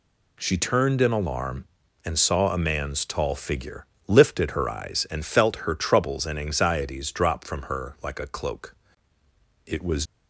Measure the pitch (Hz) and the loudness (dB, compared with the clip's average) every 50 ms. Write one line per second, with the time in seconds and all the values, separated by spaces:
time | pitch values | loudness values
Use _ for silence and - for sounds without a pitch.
0 | _ _ _ _ _ _ _ - - - 95 87 - - - 123 131 135 135 123 | _ _ _ _ _ _ _ -8 -2 -2 0 0 0 0 2 2 2 2 4 4
1 | 127 117 117 107 95 73 64 64 65 65 65 67 - _ _ _ _ _ _ _ | 4 4 4 2 0 -2 -2 -4 -4 -4 -6 -8 -10 _ _ _ _ _ _ _
2 | _ 85 80 - - - 87 90 98 92 87 90 82 80 78 76 73 71 69 - | _ -4 0 0 2 2 4 4 2 2 2 0 0 0 -2 -2 -4 -4 -4 -6
3 | - - - - 76 69 71 - - - 76 64 65 62 60 - - _ _ _ | -6 -4 -2 -2 0 0 -2 -4 -4 -4 -4 -4 -4 -10 -12 -14 -16 _ _ _
4 | _ - 98 127 151 - - - 87 76 - 78 65 57 55 53 - - - - | _ 6 8 8 8 8 4 -2 -2 -2 -2 -2 -2 -2 -4 -8 -10 -6 -6 -6
5 | - - 80 78 76 - - 123 110 110 - - - 85 80 - - - - 107 | -6 -4 -6 -6 -6 2 4 4 4 4 0 -2 -4 -4 -4 -4 0 4 4 4
6 | 87 67 69 71 76 80 76 73 73 76 73 - 92 85 85 76 69 67 67 67 | 4 2 -6 -4 -4 -6 -4 -4 -4 -4 0 2 2 2 2 0 -2 -4 -6 -8
7 | 69 - - - 87 85 73 62 - - 80 71 69 - 67 67 65 62 - _ | -8 -8 -2 0 2 2 2 -2 -6 -8 -8 -8 -6 -6 -8 -8 -8 -10 -12 _
8 | - 71 71 - 71 67 - - - 67 53 - - - - _ _ _ _ _ | -10 -8 -6 -8 -10 -8 -8 -6 -6 -6 -6 -6 -14 -20 -20 _ _ _ _ _
9 | _ _ _ _ _ _ _ _ _ _ _ _ _ - - 76 - 87 80 71 | _ _ _ _ _ _ _ _ _ _ _ _ _ -6 -6 -4 -2 -2 -2 -2
10 | 76 - _ _ _ | -2 -6 _ _ _